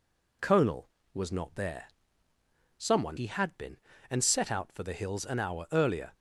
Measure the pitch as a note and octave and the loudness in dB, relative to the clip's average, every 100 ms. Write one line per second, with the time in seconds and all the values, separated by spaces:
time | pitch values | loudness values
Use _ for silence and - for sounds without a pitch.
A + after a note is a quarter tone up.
0 | _ _ _ _ - G3 B2 C2 - _ | _ _ _ _ 4 6 6 2 -12 _
1 | _ G2 F2+ F#2 E2 - F#2+ C2 - _ | _ -6 -4 -4 -4 -6 -6 -6 -14 _
2 | _ _ _ _ _ _ _ _ - A3+ | _ _ _ _ _ _ _ _ 2 2
3 | E2 D#2 A2+ - F#3+ - C2 C#2 _ - | 2 -4 -6 -2 -4 -4 -12 -12 _ -20
4 | - B2+ - - - G2+ F2+ - F#2 E2 | -4 0 2 2 0 -2 -4 -8 -8 -4
5 | F#2+ G2+ - B2 G2 E2+ E2 D#3+ C#3+ E2+ | -4 -4 -4 -4 -2 -4 0 2 2 0
6 | B1+ _ | -6 _